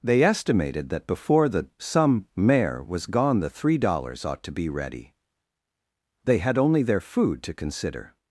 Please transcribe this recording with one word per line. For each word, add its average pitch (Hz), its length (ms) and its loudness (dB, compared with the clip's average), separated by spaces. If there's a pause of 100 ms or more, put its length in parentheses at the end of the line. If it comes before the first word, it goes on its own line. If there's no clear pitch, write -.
They 120 200 4
estimated 82 640 0
that 80 160 -4
before 147 420 2
the 95 200 -2 (100)
some 143 480 2 (100)
mare 92 480 2
was 87 220 -6
gone 123 340 0
the 78 100 -2
three 156 280 -2
dollars 76 480 -2
ought 71 180 -6
to - 80 -12
be 82 160 -4
ready. 67 460 -8 (1120)
They 120 140 4
had 120 180 0
only 147 260 4
their 110 180 2
food 113 420 -2
to 82 100 -8
consider. - 640 -8 (160)